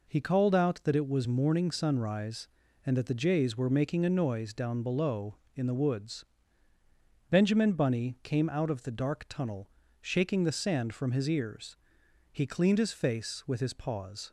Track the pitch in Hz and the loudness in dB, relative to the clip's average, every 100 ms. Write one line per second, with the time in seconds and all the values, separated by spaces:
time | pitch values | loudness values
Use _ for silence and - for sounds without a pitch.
0 | _ 151 - 190 202 185 180 175 - 143 | _ -4 2 4 6 4 2 0 0 0
1 | 139 135 120 123 143 165 175 - 156 135 | 2 0 2 2 2 2 0 0 0 0
2 | 110 107 107 110 - _ _ _ - 127 | 0 -4 -6 -8 -14 _ _ _ 0 0
3 | 120 120 160 180 127 110 127 139 147 175 | 0 0 2 2 2 0 0 2 2 2
4 | 175 185 156 117 110 - 120 120 120 127 | 2 2 2 -2 -6 -6 -4 -2 -2 0
5 | 156 107 104 - _ - 127 123 147 110 | 0 -2 -6 -12 _ -4 -2 0 0 0
6 | 110 - - _ _ _ _ _ _ _ | -6 -16 -16 _ _ _ _ _ _ _
7 | _ _ _ 175 202 214 220 165 135 120 | _ _ _ 4 6 4 2 2 2 2
8 | 123 127 - 151 160 143 156 139 - 113 | -2 -8 -2 0 0 0 -2 -4 -6 -4
9 | 135 151 - - 123 98 95 _ _ _ | -4 -6 -10 -6 -6 -6 -14 _ _ _
10 | - 180 180 196 170 - 208 151 113 - | -4 -2 0 2 0 0 -2 -2 -2 -4
11 | 131 127 139 160 113 - - - _ _ | -2 0 0 -2 -4 -10 -18 -20 _ _
12 | _ _ _ - 139 - 180 208 220 - | _ _ _ -6 -4 2 4 4 2 0
13 | 139 113 - - - 120 127 - - 107 | -2 -2 -6 -10 -6 -4 -4 -4 -6 -6
14 | 95 101 - | -8 -14 -14